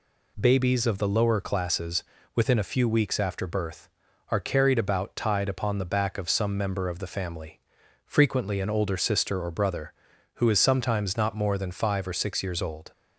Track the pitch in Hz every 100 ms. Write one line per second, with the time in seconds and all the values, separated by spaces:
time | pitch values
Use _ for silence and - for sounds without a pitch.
0 | _ _ _ - 120 131 123 127 113 98
1 | 101 104 117 110 - 95 87 - 85 85
2 | - _ _ - 113 117 98 127 120 113
3 | 104 - 95 - 90 95 82 - - _
4 | _ _ _ 107 - 135 135 123 104 92
5 | 98 - 113 101 101 95 104 101 90 101
6 | 98 - 90 - 104 101 98 95 90 87
7 | 92 - 90 82 78 - _ _ _ _
8 | _ - 147 131 98 101 95 107 101 92
9 | - 107 - 95 87 85 101 87 78 _
10 | _ _ _ - 120 107 - 131 123 110
11 | 101 101 110 107 104 98 92 - 110 101
12 | 92 90 104 - 95 87 87 78 - _
13 | _